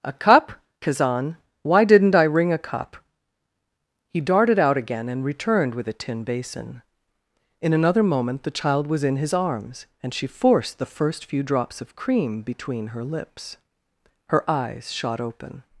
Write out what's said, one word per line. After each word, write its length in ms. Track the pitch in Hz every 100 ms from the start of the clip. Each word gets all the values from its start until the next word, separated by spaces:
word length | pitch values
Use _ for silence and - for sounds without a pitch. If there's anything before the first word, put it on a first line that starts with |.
"A 100 | -
cup, 400 | - 208 262 - - _ _
Kazan! 580 | - 135 131 123 139 165 _ _
Why 240 | 151 185
didn't 300 | 214 208 196
I 80 | 185
ring 280 | 156 156 175
a 60 | 160
cup?" 400 | - 123 - - _ _ _ _ _ _ _ _ _ _ _
He 100 | 170
darted 380 | 143 190 233 202
out 180 | 143
again 320 | 139 113 117 117
and 160 | 127
returned 520 | 135 143 - 220 131
with 120 | 117 110
a 60 |
tin 300 | - - 113
basin. 580 | 110 123 123 120 117 123 _ _ _ _ _ _ _ _
In 120 | 165
another 280 | 160 160 202
moment 420 | 208 139 120 135
the 80 | 156
child 360 | - 151 143 147
was 160 | 156
in 140 | 139 135
his 160 | 151
arms, 520 | 180 185 117 113 127 - _
and 120 | 127
she 120 | -
forced 540 | 135 - 254 202 - -
the 80 | 131
first 380 | - 151 -
few 180 | - 135
drops 380 | 139 135 120 -
of 140 | 117
cream 460 | - - 254 131 107
between 460 | 107 123 - 120 107
her 160 | 117
lips. 540 | 123 160 - - - - _ _ _ _ _ _ -
Her 200 | 156 -
eyes 420 | 151 120 120 -
shot 300 | - 123 117
open. 420 | 120 - - - _ _